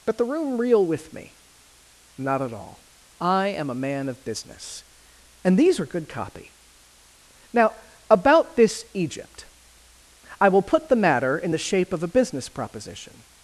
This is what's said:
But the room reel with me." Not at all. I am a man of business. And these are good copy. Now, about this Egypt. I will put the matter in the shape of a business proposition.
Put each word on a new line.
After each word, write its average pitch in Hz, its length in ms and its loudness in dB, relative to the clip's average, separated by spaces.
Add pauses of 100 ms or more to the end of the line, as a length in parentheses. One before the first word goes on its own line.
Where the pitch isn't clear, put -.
But 220 120 -2
the 240 80 2
room 277 340 -4
reel 233 260 4
with 160 280 -6
me." - 240 -18 (800)
Not 135 240 -4
at 123 120 -6
all. 92 300 -18 (360)
I 190 280 0
am 151 220 -6
a 123 60 -6
man 135 340 -4
of 123 160 -12
business. - 580 -12 (600)
And 185 140 4
these 320 220 4
are 160 60 -4
good 160 240 -8
copy. - 440 -12 (1000)
Now, 226 220 4 (340)
about 269 460 6
this - 380 2
Egypt. - 540 -8 (920)
I 202 100 6
will 190 120 4
put 320 280 -2
the 262 60 4
matter 139 420 2
in 180 160 -2
the 160 60 0
shape 185 340 -2
of 165 100 -4
a 175 60 -6
business 196 420 0
proposition. - 720 -12 (200)